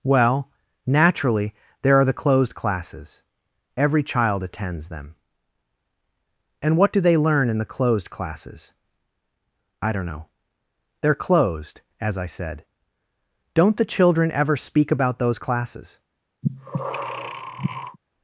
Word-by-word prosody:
"Well, 135 Hz, +1 st, +3 dB, 0.4 s
naturally 130 Hz, -, +3 dB, 0.3 s
there 135 Hz, 0 st, +7 dB
are 135 Hz, -, +5 dB
the 135 Hz, -, +2 dB
closed 130 Hz, -3 st, +2 dB
classes. 95 Hz, -5 st, -5 dB, 0.6 s
Every 150 Hz, +3 st, +3 dB
child 115 Hz, -9 st, 0 dB
attends 90 Hz, -3 st, -8 dB
them." 75 Hz, 0 st, -13 dB, 1.4 s
"And 155 Hz, +2 st, +2 dB
what 200 Hz, +4 st, +5 dB
do 200 Hz, -, +2 dB
they 175 Hz, -2 st, +5 dB
learn 150 Hz, -5 st, +3 dB
in 110 Hz, -1 st, -1 dB
the 110 Hz, -, -4 dB
closed 120 Hz, -7 st, 0 dB
classes?" -, -, -9 dB, 1.1 s
"I 110 Hz, -, -1 dB
don't 95 Hz, -4 st, -4 dB
know. 80 Hz, -2 st, -10 dB, 0.7 s
They're 150 Hz, 0 st, +4 dB
closed, 120 Hz, -, 0 dB, 0.2 s
as 105 Hz, -2 st, -2 dB
I 90 Hz, -1 st, -4 dB
said." 85 Hz, -, -7 dB, 0.9 s
"Don't 200 Hz, +6 st, +5 dB
the 230 Hz, -, +1 dB
children 165 Hz, -3 st, +4 dB
ever 150 Hz, +1 st, +1 dB
speak 150 Hz, +2 st, +1 dB
about 125 Hz, -2 st, +1 dB
those 120 Hz, -2 st, 0 dB
classes?" 120 Hz, -1 st, -5 dB
130 Hz, 120 wpm, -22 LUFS, 105-150 Hz, 1.4 s, there